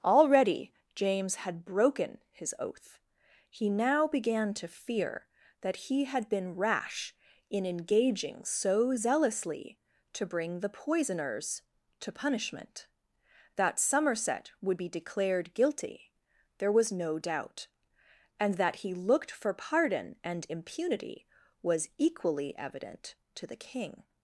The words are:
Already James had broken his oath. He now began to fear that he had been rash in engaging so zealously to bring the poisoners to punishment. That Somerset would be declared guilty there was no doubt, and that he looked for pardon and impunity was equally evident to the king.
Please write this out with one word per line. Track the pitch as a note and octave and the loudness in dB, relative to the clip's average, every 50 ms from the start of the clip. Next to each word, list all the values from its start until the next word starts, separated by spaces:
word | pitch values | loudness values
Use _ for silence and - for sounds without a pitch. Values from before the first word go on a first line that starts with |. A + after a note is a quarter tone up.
| - | 6
Already | F#3 G#3 C4+ D#4 C#4 C#4 C4+ C4 G#3 D#3+ - - - _ _ _ _ _ | 8 8 8 8 10 8 6 6 4 2 -2 -4 -12 _ _ _ _ _
James | - G3+ G3 F#3+ G3 F#3+ F#3 F#3 | -2 0 0 0 0 -2 -4 -4
had | - - F#3+ F3 E3+ E3+ | -4 -6 -8 -8 -8 -10
broken | G3 F#3 G3 A#3 C#4+ C#4 - E3+ - - - _ _ | -2 2 4 4 4 4 2 -4 -4 -4 -16 _ _
his | _ - E3 C#3+ - | _ -8 -8 -8 -6
oath. | - B2+ - - - - - - _ _ _ _ _ _ _ - _ _ _ | -4 -6 -8 -8 -12 -20 -20 -20 _ _ _ _ _ _ _ -20 _ _ _
He | - - A3 G#3 | -6 -2 0 0
now | G3+ G3+ A3+ B3+ C#4+ D4+ D#4 | 2 2 2 2 4 4 2
began | D#4 D#4 C4+ A3 A#3 A3+ A3 A3 G#3 G#3 | 2 2 0 0 2 0 2 0 -2 -2
to | - - | -6 -8
fear | E3+ - - - - A#3 G#3+ F3 - - - _ _ _ _ _ - _ _ | -12 -14 -12 -8 -2 0 0 0 0 -4 -10 _ _ _ _ _ -20 _ _
that | - F#3+ F#3 - - | -4 -4 -4 -4 -4
he | - C4 C#4 C#4+ | 0 0 0 0
had | C4 C#4 C4 G#3+ - | 2 0 -2 0 2
been | G#3+ G3 F#3 F#3 E3 | 0 0 0 -4 -2
rash | D#3 G3 A3+ G3+ C3 - - - - - - _ _ _ - - _ _ _ | 0 2 2 2 0 -2 -6 -8 -8 -8 -10 _ _ _ -20 -20 _ _ _
in | - G3+ F#3 | -4 -2 -2
engaging | F3+ F3+ E3+ E3+ - G#3 G#3+ B3 C4 A3+ - - C#3 - - - | -2 -2 -4 0 4 4 6 6 4 2 0 -6 -8 -10 -10 -8
so | - - - - G3 F#3+ G#3+ A#3+ B3+ C4 | -6 -4 0 0 2 4 4 2 2 0
zealously | A#3 G#3 A#3 C4+ D#4 D#4+ A3 G#3+ - - E3+ D3+ - - - - _ _ _ _ _ _ _ - | 0 2 2 4 4 4 2 0 -2 -6 -6 -6 -6 -10 -16 -18 _ _ _ _ _ _ _ -8
to | - G3+ | -8 -6
bring | E3+ F3 E3+ E3 E3+ F3 F3 | -4 -2 -4 -4 -4 -4 -4
the | G3 G3+ | -4 -6
poisoners | - - - D4 D#4+ E4+ D4 - F#3+ E3 D3 C3+ G#2+ A#2 - - - - _ _ _ _ _ _ _ _ | -6 -6 -4 -2 0 0 0 0 -2 -2 -2 -4 -4 -6 -6 -8 -8 -8 _ _ _ _ _ _ _ _
to | - A3+ | -12 -12
punishment. | A3+ - B3 D4 C4+ A3 - - - - - _ _ - - _ _ _ _ _ _ _ _ _ _ - - _ _ | -10 -4 -2 -2 -2 -2 -4 -6 -8 -10 -14 _ _ -20 -20 _ _ _ _ _ _ _ _ _ _ -20 -20 _ _
That | - F#3+ E3+ - - | 0 0 2 2 0
Somerset | - - C#4 C#4+ D#4 D4 A3+ A3 - - B2+ - - - - _ | 0 2 2 4 4 4 2 0 -2 -2 -4 -4 -6 -16 -16 _
would | - F#3+ F#3 | -2 -2 0
be | F3 F3+ E3+ | 0 -2 -6
declared | - E3 - - - G#3 G3 F#3+ F#3 F3+ E3+ F3 _ | -6 -8 -8 -6 -2 0 2 2 2 0 -2 -4 _
guilty | - B3 D4 D4 - - - - - - _ _ _ _ _ _ _ _ _ _ _ | 4 4 4 4 -2 -10 -10 -10 -14 -20 _ _ _ _ _ _ _ _ _ _ _
there | G3 G3+ | 0 4
was | G#3 A3+ A3+ A3 | 6 6 4 4
no | G3+ F3+ E3+ D#3+ D#3 | 0 -2 -2 -2 -2
doubt, | D#3+ - E3+ D#3+ C#3+ - - _ - - _ _ _ _ _ _ _ _ _ - _ _ _ _ - | -2 -2 -2 -2 -2 -4 -6 _ -16 -18 _ _ _ _ _ _ _ _ _ -20 _ _ _ _ -2
and | G#3 G3+ F#3+ | 0 0 2
that | E3+ F#3+ E3+ - | 2 0 0 0
he | - - G3 | -2 -8 -8
looked | F#3 F3+ F3+ G3+ C4 D#4+ - - | -6 -4 4 4 4 4 4 -6
for | - - - G#3 | -14 -4 -4 -4
pardon | F#3 - - - D#4 E4 E4+ C#4 F#3+ C3 F#2 - - _ | -4 -4 -6 0 2 2 4 2 0 -2 -4 -8 -14 _
and | - F3 F3 F3 E3 - | -8 -6 -6 -6 -6 -6
impunity | E3 E3 E3 - - - E4+ F4+ B3 - - - - - _ _ _ _ _ _ _ _ | -8 -8 -8 -10 -8 -6 -2 -2 -2 -2 -4 -10 -12 -14 _ _ _ _ _ _ _ _
was | - F3 E3+ D#3+ - - _ - | 0 0 0 0 -2 -6 _ 0
equally | C#4+ E4 E4 - - F3 D3+ C#3+ C#3+ C#3 - | 0 0 0 0 -2 0 0 0 -4 -6 -6
evident | - C#3 C3+ - C3+ - G2 E2+ - - - - _ _ _ _ | -8 -10 -10 -8 -10 -12 -12 -14 -14 -16 -18 -20 _ _ _ _
to | - - | -14 -12
the | - - | -12 -12
king. | - - - - B3+ G#3+ D3 - - - _ _ _ | -14 -14 -10 -8 -8 -8 -8 -10 -16 -20 _ _ _